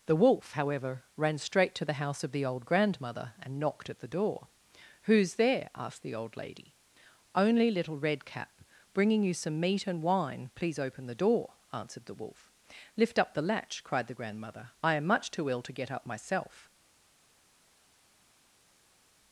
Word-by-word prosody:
The 160 - +6
Wolf, 245 +8 +6
however, 140 -3 -2
ran 155 0 +1
straight 185 +5 +3
to 165 - -3
the 150 - -1
house 145 0 -4
of 160 - -4
the 140 -2 -1
old 125 -2 -3
grandmother, 140 - +1
and 135 +2 -9
knocked 150 -2 -3
at - - -10
the - - -11
door. - - -2 0.6
"Who's 205 -4 +5
there?" 240 +4 +3
asked - - -9
the - - -7
old - - -8
lady. - - -13 0.6
"Only 230 +5 +6
Little 170 -7 -1
Red 150 -1 -1
Cap, - - -11 0.3
bringing 210 +1 +4
you 180 - +2
some 160 -1 -3
meat 195 +3 +1
and 175 -3 -2
wine; 175 - 0
please 165 -3 -3
open 130 -1 -5
the 120 - -9
door," 225 +5 +2 0.2
answered - - -10
the - - -11
Wolf. - - -14 0.4
"Lift 230 0 +3
up - - +3
the 150 - 0
latch," 220 +6 -2
cried 120 -3 -1
the 130 - -10
grandmother; 110 0 -10
"I 160 -1 +5
am 150 0 -1
much 230 +7 +2
too 165 -8 -2
ill 125 -1 -2
to 140 - -11
get 130 0 -6
up 125 - -7
myself." 110 -3 -5
155 Hz, 175 wpm, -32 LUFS, 130-195 Hz, 0.6 s, The